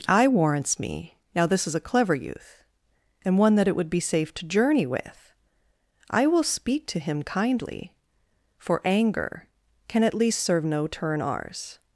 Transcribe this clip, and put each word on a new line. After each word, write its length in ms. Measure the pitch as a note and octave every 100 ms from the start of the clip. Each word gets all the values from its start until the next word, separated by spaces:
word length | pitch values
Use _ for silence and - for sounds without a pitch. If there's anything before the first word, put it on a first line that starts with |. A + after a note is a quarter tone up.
| -
I 200 | G3 C4
warrants 520 | A#3+ D#3 D3 C3+ -
me, 380 | - D3+ E3+ _ _
now, 120 | F3
this 200 | E3+ F#3+ -
is 80 |
a 40 | D#3+
clever 360 | - B3 G#3
youth, 480 | C#3+ C2+ - - - _ _ _ _ _ _
and 140 | F#3+ F#3
one 180 | G#3+
that 120 | G#3+ G3
it 80 |
would 140 | F3 D#3+
be 100 | F3
safe 340 | - E3 D#3
to 100 | -
journey 400 | D#3+ F#3+ B3+ D4+
with! 480 | C3+ B2+ - - _ _ _ _ _ _ _ _ _
I 180 | A3 D4
will 160 | E4+
speak 440 | D4+ - - D4 -
to 120 | F3
him 240 | D#3 D3
kindly, 680 | D3 F#3 A#3 B3 - - - _ _ _ _ _ _ _
for 240 | - F3
anger 640 | F#3 G3+ A3+ - - - _ _ _ _ -
can 160 | A3+
at 100 | A3
least 300 | G#3+ A#3 -
serve 200 | - E3+
no 240 | D#3 D3+ D#3
turn 340 | - D#3+ D3+
ours. 580 | C#3 - - - - - _